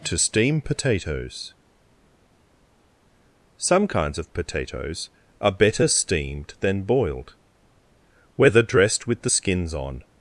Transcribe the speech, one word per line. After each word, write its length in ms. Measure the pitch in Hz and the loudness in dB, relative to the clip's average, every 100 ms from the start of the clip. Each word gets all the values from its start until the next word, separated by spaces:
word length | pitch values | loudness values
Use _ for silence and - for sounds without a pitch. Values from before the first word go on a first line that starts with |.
To 120 | - | -4
Steam 460 | 87 - 107 123 156 | -2 0 2 2 0
Potatoes. 920 | - - 135 101 - 69 62 - - _ _ _ _ _ _ _ _ _ _ _ _ _ _ _ _ _ _ _ _ _ | -2 -4 -2 -2 -2 -6 -8 -12 -18 _ _ _ _ _ _ _ _ _ _ _ _ _ _ _ _ _ _ _ _ _
Some 300 | - 180 208 | 2 2 2
kinds 300 | 95 76 73 | 0 -2 -4
of 160 | 78 | -8
potatoes 760 | - - 78 65 64 69 82 - _ _ _ | -8 -6 -6 -6 -8 -8 -8 -12 _ _ _
are 120 | 104 | -2
better 360 | 95 104 - - | 4 2 4 0
steamed 680 | - - 85 69 71 71 - | 0 0 -2 -2 -8 -12 -4
than 240 | 101 98 | -2 -2
boiled. 520 | 95 131 95 64 - _ _ _ _ _ _ _ _ _ _ - | 0 0 0 -4 -12 _ _ _ _ _ _ _ _ _ _ 4
Whether 280 | 135 110 | 6 6
dressed 440 | 113 127 104 - 117 | 4 4 4 2 -4
with 140 | 120 | -4
the 80 | 123 | -2
skins 460 | - - 90 82 | -2 0 -2 -2
on 300 | 78 76 64 - _ | -6 -8 -12 -16 _